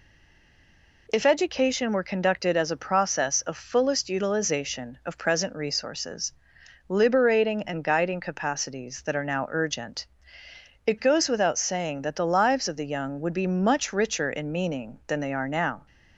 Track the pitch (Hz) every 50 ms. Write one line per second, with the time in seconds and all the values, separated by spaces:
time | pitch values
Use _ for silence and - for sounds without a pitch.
0 | _ _ _ _ _ _ _ _ _ _ _ _ _ _ _ _ _ _ _ _
1 | _ - - 220 - 269 302 294 359 330 - - 262 262 254 - 254 226 208 190
2 | 180 - 196 185 180 190 185 - - 180 170 170 160 156 165 151 - - 190 190
3 | 196 185 - 160 135 135 - - - - 165 - - - - 240 254 269 277 262
4 | - - 185 190 202 196 202 214 208 - 151 143 139 - - 131 123 120 127 -
5 | _ - - - - 165 165 165 190 - - 156 151 143 - - - 117 - -
6 | - - - - - - - - _ _ _ - - - - _ _ - 185 202
7 | 214 247 226 262 247 233 226 220 220 220 214 214 202 202 180 160 147 156 151 160
8 | 175 180 185 180 - 175 151 - - 147 143 143 - 135 131 131 123 123 131 -
9 | - - 143 143 143 143 139 135 135 - - 160 160 156 - 127 117 113 - -
10 | - _ _ _ _ - - - - - - - - - _ _ _ 233 214 220
11 | - 262 294 330 311 - 247 214 196 170 131 - - - 185 180 175 160 143 139
12 | 139 151 156 - 175 165 175 190 208 247 269 262 - 185 156 143 147 143 147 139
13 | 139 135 143 143 151 175 165 185 190 185 185 185 190 208 269 - - - - 196
14 | 220 220 - - 151 139 - - 151 147 156 175 185 175 151 131 117 107 - -
15 | _ - 151 147 143 139 135 135 131 135 147 165 175 147 117 98 - _ _ _
16 | _ _ _